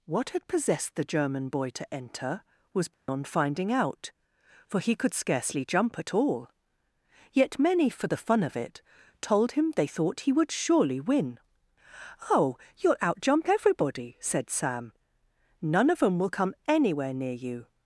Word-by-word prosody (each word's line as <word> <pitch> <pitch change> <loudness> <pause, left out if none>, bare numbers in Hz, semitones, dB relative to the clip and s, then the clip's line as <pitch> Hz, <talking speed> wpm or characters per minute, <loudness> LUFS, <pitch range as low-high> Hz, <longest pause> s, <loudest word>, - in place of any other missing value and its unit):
What - - -2
had 360 -2 -5
possessed 340 -5 0
the 155 - -2
German 135 -4 -1
boy 135 -2 -3
to - - -10
enter 130 - -7 0.3
was 185 -4 0
beyond 135 -2 -7
finding 165 +5 0
out, 255 0 -1 0.6
for 200 - -1
he 230 +6 +1
could 255 +3 -1
scarcely 130 +3 -1
jump 190 - +1
at - - -7
all. 270 - +1 0.8
Yet 270 0 +3
many, 330 -2 +4
for - - -5
the - - -3
fun 225 -2 +3
of 140 -9 -3
it, 120 - -8 0.4
told 220 +3 +3
him 310 +3 +1
they 225 - +1
thought 165 +4 -2
he 275 - +2
would 320 +2 +3
surely 150 - +3
win. 135 - 0 0.9
"Oh, - - +4 0.2
you'll 340 -7 +3
outjump 270 - +2
everybody," 365 - +1
said - - -1
Sam. 120 -2 -2 0.7
"None 185 - +4
of 345 -2 -1
'em 200 -10 +4
will 190 +2 0
come 190 -1 -1
anywhere 185 - +2
near 130 -1 -5
you." 120 -1 -9
185 Hz, 160 wpm, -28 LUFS, -, 0.9 s, many